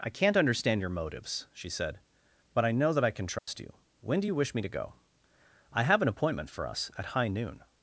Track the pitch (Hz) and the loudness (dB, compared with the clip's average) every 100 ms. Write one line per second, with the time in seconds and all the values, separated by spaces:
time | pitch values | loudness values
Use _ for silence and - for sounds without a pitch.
0 | - - 196 202 147 117 123 107 92 87 | -8 2 4 4 4 2 2 0 0 -4
1 | 78 73 - - - - 90 - 80 - | -4 -8 -8 -10 -10 -14 -10 -4 -4 -6
2 | _ _ _ _ _ 123 117 117 156 151 | _ _ _ _ _ 2 4 4 4 4
3 | 120 - 92 - - - - - _ _ | 2 0 -4 -4 -6 -10 -12 -16 _ _
4 | - 170 208 156 139 120 98 67 50 - | -2 0 2 0 0 0 -4 -6 -8 -12
5 | _ _ _ _ _ _ _ 117 127 208 | _ _ _ _ _ _ _ 0 4 4
6 | 135 101 147 73 76 - 65 53 - - | 4 2 0 0 -6 -6 -6 -6 -8 -8
7 | - 131 117 98 110 - - _ | -4 0 0 0 -4 -8 -20 _